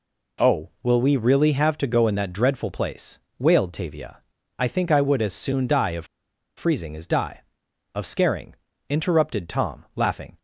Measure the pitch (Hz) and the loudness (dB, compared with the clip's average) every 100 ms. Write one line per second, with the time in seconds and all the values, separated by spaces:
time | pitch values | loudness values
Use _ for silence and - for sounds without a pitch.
0 | _ _ _ - 127 85 - _ 123 120 | _ _ _ 2 2 2 -6 _ 0 2
1 | 135 139 113 139 151 139 156 151 127 120 | 4 2 2 4 2 2 0 0 0 2
2 | 113 101 98 90 123 135 104 - 92 67 | 2 0 -2 0 0 0 -6 -4 -6 -4
3 | - - _ _ 135 170 92 - 82 76 | -8 -10 _ _ 2 2 2 -6 -8 -8
4 | 62 - _ _ _ - 127 - 175 147 | -14 -16 _ _ _ -6 -4 -2 2 2
5 | 139 135 107 - - 131 123 143 101 85 | 2 2 0 -2 -2 -2 0 0 0 -4
6 | - _ _ _ _ - 170 131 80 78 | -8 _ _ _ _ -4 -2 -2 -4 -10
7 | 82 151 85 - _ _ _ _ _ 104 | -2 -2 -2 -10 _ _ _ _ _ -6
8 | 98 - 180 87 55 - _ _ _ 147 | -4 0 0 0 -8 -20 _ _ _ -2
9 | 185 160 151 110 87 135 92 65 - - | 2 2 2 -2 -4 -4 -4 -6 -14 -2
10 | 113 - 76 - | -2 -2 -12 -16